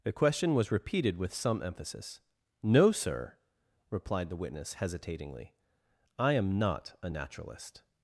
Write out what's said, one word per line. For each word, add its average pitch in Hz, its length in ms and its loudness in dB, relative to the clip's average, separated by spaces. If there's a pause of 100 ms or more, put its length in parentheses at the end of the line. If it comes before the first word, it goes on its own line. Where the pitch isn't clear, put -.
The 113 80 -2
question 151 440 2
was 113 160 2
repeated 113 460 0
with 90 160 -4
some 113 280 -2
emphasis. - 600 -10 (420)
"No, 139 280 8
sir!" 62 460 -4 (520)
replied 92 400 -4
the 87 60 -6
witness, 76 400 -8
hesitatingly, 78 800 -8 (640)
"I 135 160 2
am 98 240 2
not 101 460 0
a 92 60 -4
naturalist." - 760 -10 (220)